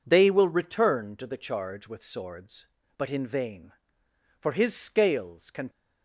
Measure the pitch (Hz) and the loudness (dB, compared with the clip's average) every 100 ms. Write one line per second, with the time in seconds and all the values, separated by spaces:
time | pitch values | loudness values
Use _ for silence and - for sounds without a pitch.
0 | - 175 196 190 190 165 170 - 220 131 | 4 6 6 6 2 0 -4 0 0 0
1 | 104 104 123 131 - 113 95 101 104 107 | -6 -12 -10 -10 -6 -6 -6 -12 -14 -10
2 | - 120 92 87 95 - - _ _ - | -8 -8 -8 -14 -12 -12 -12 _ _ -8
3 | 135 139 127 135 120 95 85 _ _ _ | -6 -4 -4 -4 -4 -10 -20 _ _ _
4 | _ _ _ _ 156 139 233 - - - | _ _ _ _ -6 0 2 4 4 4
5 | 202 135 90 85 - - 131 _ _ _ | 2 0 -6 -14 -12 -10 -12 _ _ _